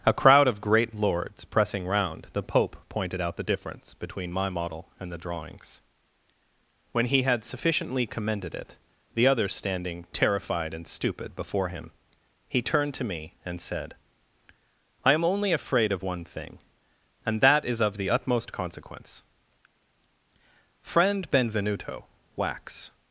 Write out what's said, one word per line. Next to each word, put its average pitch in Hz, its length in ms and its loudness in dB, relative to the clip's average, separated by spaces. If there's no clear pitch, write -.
A 113 100 4
crowd 139 340 8
of 104 140 0
great 110 340 4
lords 101 500 0
pressing 101 400 0
round, 90 480 0
the 101 80 0
Pope 110 340 2
pointed 92 320 -2
out 87 160 -2
the 104 60 -6
difference - 500 -4
between 90 380 -8
my 95 180 0
model 85 400 -4
and 90 120 -8
the 85 60 -8
drawings. 82 640 -8
When 120 140 2
he 127 160 2
had 123 240 0
sufficiently 127 640 -2
commended 104 480 -4
it, - 220 -12
the 117 140 4
others 120 260 2
standing 90 580 -4
terrified 92 640 0
and 82 140 -10
stupid - 480 -4
before 92 340 -2
him, 80 220 -10
he 123 160 0
turned 147 320 0
to - 80 -6
me 82 320 -6
and 87 160 -6
said: 73 340 -6
"I 135 80 8
am 160 100 2
only 196 300 2
afraid 120 380 2
of 95 120 -2
one 90 220 -4
thing, 80 360 -12
and 110 160 0
that 143 240 6
is 117 160 -2
of 104 160 0
the 95 140 0
utmost 123 420 0
consequence. - 680 -10
Friend 196 520 2
Benvenuto, 104 760 0
wax - 560 -4